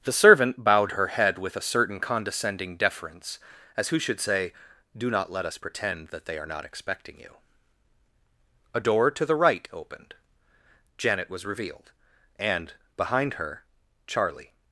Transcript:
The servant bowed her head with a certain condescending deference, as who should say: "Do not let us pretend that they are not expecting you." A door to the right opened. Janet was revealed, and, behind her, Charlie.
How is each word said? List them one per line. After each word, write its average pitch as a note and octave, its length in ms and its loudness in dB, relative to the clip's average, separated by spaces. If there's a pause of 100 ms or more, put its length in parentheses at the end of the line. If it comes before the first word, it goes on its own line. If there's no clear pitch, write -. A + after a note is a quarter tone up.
The - 80 -4
servant C3 520 8
bowed G#2 300 6
her G2 140 0
head G2 300 2
with F#2 180 -6
a G2 60 -6
certain G2+ 380 -2
condescending G2 760 -6
deference, F2 640 -4 (380)
as G#2+ 120 -4
who D#3+ 100 0
should B2+ 200 -4
say: F#2+ 340 -2 (440)
"Do A#2 140 -2
not G2 200 -2
let F#2 140 -4
us E2 120 -6
pretend E2+ 540 -8
that - 160 -14
they D#2+ 140 -6
are D2+ 60 -8
not D#2 200 -8
expecting - 540 -12
you." - 180 -20 (1400)
A A#2 60 -2
door A2+ 320 4
to D3+ 160 -2
the D#3 100 2
right D3+ 360 2
opened. - 420 -14 (840)
Janet G2 320 -2
was F#2 160 -10
revealed, G2+ 460 -8 (460)
and, F2+ 360 -2 (220)
behind B2+ 400 0
her, D2+ 280 -10 (420)
Charlie. E2 480 -4 (180)